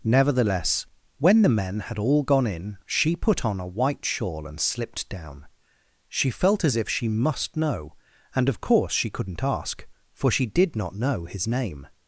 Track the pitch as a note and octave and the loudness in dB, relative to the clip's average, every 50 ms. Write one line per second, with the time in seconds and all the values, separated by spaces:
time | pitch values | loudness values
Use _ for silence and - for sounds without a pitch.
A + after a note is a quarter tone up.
0 | - A2 A#2 C3+ C3+ C#3+ B2+ B2 A#2 G#2 F#2+ F2 - - - - - - _ _ | 2 4 4 4 4 4 2 2 2 2 0 0 0 0 0 0 -4 -8 _ _
1 | _ _ _ _ C3 F3 G#3+ A3+ G#3+ E3 A#2 G#2+ F#2+ F#2 G2 G#2 - - A2 G#2 | _ _ _ _ 4 6 6 6 6 6 4 2 0 -2 -4 -6 -6 -4 -4 -2
2 | G#2 B2 C#3+ D3+ C#3 - C#3+ C3+ B2+ G#2+ F#2 E2 F2+ G#2 G2+ - _ - - - | 2 2 2 2 4 4 2 2 2 0 -2 -4 -6 -8 -10 -12 _ -6 -4 0
3 | - D#3 E3+ E3+ - A3+ G3 - - A2+ G2+ F#2+ F#2 F2+ F2+ G2+ B2+ C#3+ C#3+ - | 0 0 0 2 2 2 2 2 0 -2 -2 -2 -6 -6 -2 0 0 0 0 -2
4 | - - - - A2+ F#2 D#2+ D#2 D2+ D2 D2+ D#2 - - - - A#2+ - - - | -6 -8 -4 -2 -4 -4 -4 -4 -8 -8 -4 -2 -2 -2 0 -2 -6 -6 -6 -8
5 | - _ - F2+ D#2+ D2+ C#2 C#2 C#2+ - _ _ _ _ _ _ _ _ _ _ | -8 _ -8 -8 -8 -12 -12 -14 -16 -20 _ _ _ _ _ _ _ _ _ _
6 | _ _ - - - C3 - - - F#3+ G#3+ - - D3+ A#2 A#2 G#2 - - - | _ _ -6 -2 -2 -2 0 2 2 2 2 4 2 2 2 0 -2 -2 -4 -4
7 | A#2+ A2 G#2+ G#2+ B2 D#3 C3+ - - - _ D#3 D#3 D#3 A#2 E2+ D2+ D2 - _ | -2 -2 0 0 0 0 0 -2 -4 -4 _ -2 -2 -2 -2 -4 -8 -12 -16 _
8 | _ _ _ _ _ _ - C3 B2+ B2 A#2 - - - A#3+ F3+ G2 - - - | _ _ _ _ _ _ -2 0 0 0 -2 -4 2 2 4 4 4 0 -2 -4
9 | - E2+ - - F2+ F#2+ F2 - B2+ C#3 A#2+ F2+ - - - - - - - _ | -4 -4 -4 -4 -6 -6 -4 -4 -2 -2 -2 -2 -4 -6 -8 -8 -12 -20 -20 _
10 | _ _ _ - - B2+ - - C3 G#2+ _ E3+ F#3+ E3 - A2 G2 E2+ - G2+ | _ _ _ 0 0 0 2 2 -2 0 _ 2 2 2 2 -4 -4 -4 -4 -2
11 | A2+ C#3 B2+ F2+ E2+ - - F#2 - A2 A#2 C3 C3 F#2+ D2+ C#2 C#2 - _ _ | -2 -2 -2 -2 -4 -8 -6 -4 -2 -2 -2 -2 -2 -4 -6 -10 -14 -16 _ _
12 | _ | _